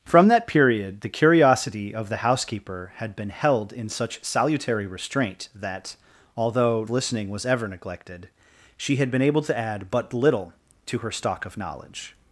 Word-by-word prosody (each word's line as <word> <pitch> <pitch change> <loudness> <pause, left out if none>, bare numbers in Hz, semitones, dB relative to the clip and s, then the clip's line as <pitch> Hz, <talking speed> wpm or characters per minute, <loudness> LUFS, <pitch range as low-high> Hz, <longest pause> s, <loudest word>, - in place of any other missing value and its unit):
From 170 +3 +8
that 235 +1 +5
period 110 - +3
the - - -7
curiosity 130 -10 +4
of 110 -2 -7
the - - -3
housekeeper 110 -7 -2
had 110 -3 -9
been 105 -1 -8
held 110 -3 0
in 120 -3 -9
such 115 0 -6
salutary 130 -9 0
restraint, 95 +1 -4
that, 95 -2 -9 0.4
although 115 -1 +1
listening 120 -5 -2
was 105 +4 -7
ever 125 -3 0
neglected, 90 -1 -13 0.5
she 140 -1 -1
had 140 -3 +1
been 130 +1 +1
able 150 +2 +3
to 155 -1 -2
add 105 -4 -6
but 120 0 -3
little 120 - +2 0.3
to - - -4
her - - -7
stock - - -4
of - - -14
knowledge. - - -11
115 Hz, 165 wpm, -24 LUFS, 100-130 Hz, 0.5 s, From